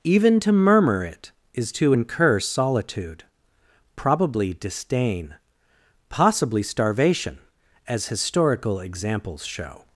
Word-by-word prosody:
Even 210 +7 +5
to 210 0 +1
murmur 195 - +5
it 85 -2 -13 0.2
is 120 -2 -5
to 140 +4 +2
incur 130 +2 +3
solitude, 100 -9 -3 0.7
probably 135 - 0
disdain, 95 - -5 0.7
possibly 125 - +2
starvation, 125 - 0 0.5
as - - -4
historical 125 - 0
examples 95 -2 -7
show. - - -11
120 Hz, 95 wpm, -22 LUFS, 100-165 Hz, 0.7 s, Even